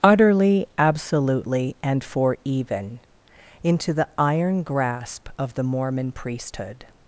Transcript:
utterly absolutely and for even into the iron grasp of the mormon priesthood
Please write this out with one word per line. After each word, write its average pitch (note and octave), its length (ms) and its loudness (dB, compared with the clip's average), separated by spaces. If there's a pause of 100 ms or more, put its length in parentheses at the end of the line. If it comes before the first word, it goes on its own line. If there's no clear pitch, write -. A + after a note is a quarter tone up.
utterly G3 640 6 (120)
absolutely C3+ 1040 0
and C3+ 200 0
for C3 400 0
even B2 580 -4 (600)
into E3+ 320 0
the D#3 140 0 (100)
iron E3 460 0
grasp B2 720 -4
of C3 180 -6
the C3 100 -2
mormon C3 480 -2
priesthood A#2+ 720 -10 (220)